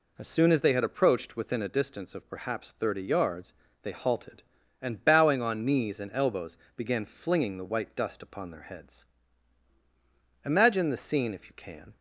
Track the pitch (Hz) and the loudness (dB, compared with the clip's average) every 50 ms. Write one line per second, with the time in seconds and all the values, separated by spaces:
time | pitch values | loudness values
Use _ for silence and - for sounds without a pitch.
0 | _ _ _ - 120 - - - 165 170 165 147 135 151 127 127 113 113 - - | _ _ _ -16 -14 -4 2 4 6 6 6 4 4 2 2 2 0 -2 0 4
1 | 185 170 131 117 - - - 120 107 - 127 117 104 95 - 139 139 - - 104 | 6 6 6 4 0 -8 -8 -8 -4 -4 -4 -4 -4 -2 -2 -2 -2 -2 -6 -12
2 | 92 - - 95 _ _ - - - 123 117 107 - - _ _ 113 110 101 98 | -12 -10 -12 -16 _ _ -14 -10 -6 -6 -8 -8 -8 -16 _ _ -4 -2 -2 -4
3 | 95 101 143 180 151 101 87 90 90 - _ _ _ _ _ _ _ 104 92 - | -4 -2 0 0 0 0 -2 -6 -12 -16 _ _ _ _ _ _ _ -10 -10 -2
4 | - 127 120 - - - - - _ _ _ _ _ _ _ _ 131 127 113 98 | -2 -2 -2 -2 -4 -16 -20 -20 _ _ _ _ _ _ _ _ -8 -8 -8 0
5 | _ 156 156 160 160 151 139 127 120 113 110 110 110 131 143 135 117 104 95 - | _ 6 6 8 6 6 4 2 0 -2 -4 -2 0 0 0 0 0 -2 -4 -6
6 | 101 101 104 131 139 131 101 92 85 80 - _ _ _ _ - 113 110 123 113 | -8 -6 -2 0 0 0 0 -2 -6 -8 -12 _ _ _ _ -8 -4 -2 -2 -2
7 | 104 - - - - 165 180 170 131 101 95 92 92 92 107 113 101 - _ - | -2 -6 -12 -10 -4 0 0 0 0 -2 -4 -8 -6 -4 -4 -4 -4 -4 _ -4
8 | 117 98 - - 98 _ - 101 95 87 80 78 - - 95 82 - - - - | -4 -4 -6 -12 -20 _ -12 -12 -10 -10 -12 -14 -14 -14 -14 -14 -14 -18 -20 -20
9 | - _ _ _ _ _ _ _ _ _ _ _ _ _ _ _ _ _ _ _ | -20 _ _ _ _ _ _ _ _ _ _ _ _ _ _ _ _ _ _ _
10 | _ _ _ _ _ _ _ _ _ 139 151 185 220 240 202 190 175 151 127 - | _ _ _ _ _ _ _ _ _ -2 2 4 4 4 4 2 0 0 -2 -4
11 | - - 156 143 123 113 98 87 - - - - - 95 82 73 80 90 - _ | -2 -2 0 0 0 0 -4 -8 -12 -20 -20 -18 -16 -16 -16 -16 -18 -20 -20 _